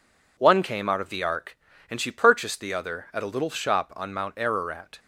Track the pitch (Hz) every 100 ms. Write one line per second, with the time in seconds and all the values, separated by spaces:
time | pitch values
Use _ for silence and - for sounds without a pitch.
0 | _ _ _ _ 135 190 180 107 101 95
1 | 95 95 87 82 - - _ - - 117
2 | 127 - 233 233 110 - 101 92 87 85
3 | - 107 104 123 160 - 139 98 - -
4 | 98 98 98 107 117 104 85 80 95 -